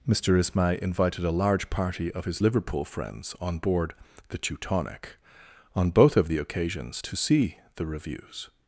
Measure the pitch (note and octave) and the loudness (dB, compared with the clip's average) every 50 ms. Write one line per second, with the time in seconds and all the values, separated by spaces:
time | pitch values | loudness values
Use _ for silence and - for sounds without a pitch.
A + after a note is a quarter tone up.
0 | _ - G#2+ - - F#2+ F#2 F2+ F2 - - F#2+ F2+ F2 F2+ - - F#2 F2 - | _ 0 0 2 4 4 4 4 4 2 2 2 2 2 0 0 -2 -2 2 2
1 | F#2 F2+ - - F2 E2+ E2 F2 G2 G2+ G2+ F#2 - - - - F#2 F2+ F2+ - | 2 2 2 0 -2 0 0 2 2 2 2 0 0 -4 -2 -2 -2 -2 -2 -4
2 | - - - F2+ E2 F#2+ E2 - G2+ A2 A#2 A#2+ F2 - - C#2+ D2 - - - | -6 -4 -4 -4 -6 -6 -2 2 2 4 4 2 -2 0 -4 -4 -4 -6 -6 -8
3 | B1 G#1 G#1 A1+ - - - - F2 F2+ E2+ D#2+ - G2 F#2 F2 E2 D#2+ - _ | -8 -8 -10 -12 -12 -14 -10 -6 -4 -4 -4 -2 0 0 2 2 0 -2 -6 _
4 | - _ _ - - _ - - - - - - - - F#2+ F#2 D2 - - - | -20 _ _ -20 -14 _ -10 -8 -6 -6 -6 -8 -4 -2 -2 -2 -2 -4 -10 -14
5 | - - - _ _ - - - - - - - _ _ _ G2 F2+ F2+ E2+ G#2+ | -16 -18 -18 _ _ -20 -20 -20 -20 -20 -20 -20 _ _ _ 0 0 4 6 8
6 | B2+ D3 - A2 E2 D#2+ E2 D2+ D2 - - F2+ E2+ E2+ F#2 - A#1+ A#1+ - - | 6 8 6 4 2 2 0 -4 -4 -4 -4 -4 -4 -4 -4 -6 -10 -10 -10 -12
7 | - - - - - - D3+ D#3 B2 E2+ - - _ _ _ - F2 D#2+ D#2 D2+ | -10 -10 -6 -6 2 2 4 4 4 0 -2 -10 _ _ _ -8 -6 -6 -6 -8
8 | - D#2+ - - - - - - - - _ _ _ | -8 -8 -10 -10 -12 -16 -16 -16 -16 -16 _ _ _